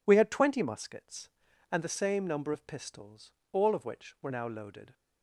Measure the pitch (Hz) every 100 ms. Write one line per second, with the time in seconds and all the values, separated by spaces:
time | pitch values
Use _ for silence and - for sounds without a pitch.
0 | - 202 220 - 277 269 143 104 - -
1 | _ - - _ _ _ _ 180 160 -
2 | 196 202 185 147 147 151 - 143 - -
3 | 104 107 - _ _ 190 214 190 113 110
4 | - _ 139 127 117 110 101 104 104 _
5 | _ _